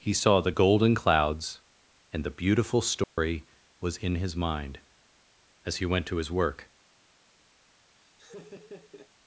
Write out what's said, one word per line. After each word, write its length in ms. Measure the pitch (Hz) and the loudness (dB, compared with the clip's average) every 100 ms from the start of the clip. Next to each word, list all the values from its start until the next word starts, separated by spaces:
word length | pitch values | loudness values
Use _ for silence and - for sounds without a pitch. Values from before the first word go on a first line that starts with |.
He 100 | 107 | -2
saw 280 | 98 110 98 | 2 4 4
the 100 | 90 | 4
golden 460 | 90 95 104 113 | 4 4 6 4
clouds, 640 | 113 - 80 76 78 - - _ _ _ _ _ | 4 4 4 2 -4 -10 -16 _ _ _ _ _
and 100 | 80 | -6
the 80 | 73 | -6
beautiful 500 | 67 87 107 110 120 | -2 2 2 2 -2
story 640 | 110 - 98 - 82 82 - _ _ _ | -2 -4 -4 -2 -4 -4 -10 _ _ _
was 180 | 90 82 | -8 -4
in 160 | 90 | -4
his 220 | 87 92 85 | -2 -4 -4
mind 420 | 85 78 69 67 _ _ _ _ _ _ _ _ - | -4 -4 -8 -14 _ _ _ _ _ _ _ _ -10
as 120 | - | -6
he 80 | 90 | -2
went 200 | 90 82 | -2 -2
to 120 | 87 | -6
his 120 | 80 | -4
work. 400 | 90 82 - - _ _ _ _ _ _ _ _ _ _ _ _ _ _ _ - 196 - 190 - 190 _ 165 139 _ | -2 -2 -4 -20 _ _ _ _ _ _ _ _ _ _ _ _ _ _ _ -20 -20 -20 -20 -20 -20 _ -20 -20 _